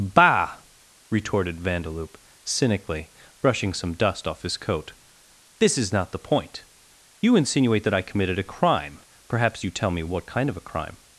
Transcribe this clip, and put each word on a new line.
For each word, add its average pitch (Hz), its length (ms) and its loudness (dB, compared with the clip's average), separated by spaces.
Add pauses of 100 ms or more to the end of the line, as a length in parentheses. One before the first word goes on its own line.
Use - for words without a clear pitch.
'Bah!' 101 600 4 (480)
retorted 95 500 0
Vandeloup, 82 560 -4 (260)
cynically, 95 680 -2 (280)
brushing 120 320 2
some 90 220 -6
dust 95 340 0
off 78 140 -6
his - 160 -6
coat, - 360 -4 (680)
'this - 180 4
is 104 160 -2
not 95 180 -2
the 98 60 -8
point; - 480 -4 (560)
you 240 140 6
insinuate 123 480 4
that 104 100 2
I 95 80 2
committed 92 380 0
a 95 40 -2
crime, 76 580 -2 (260)
perhaps 117 360 -2
you 92 80 -4
tell 101 200 -2
me 87 120 -2
what 85 240 -4
kind 131 220 -2
of 110 80 -4
a 87 60 -12
crime? 82 340 -8 (240)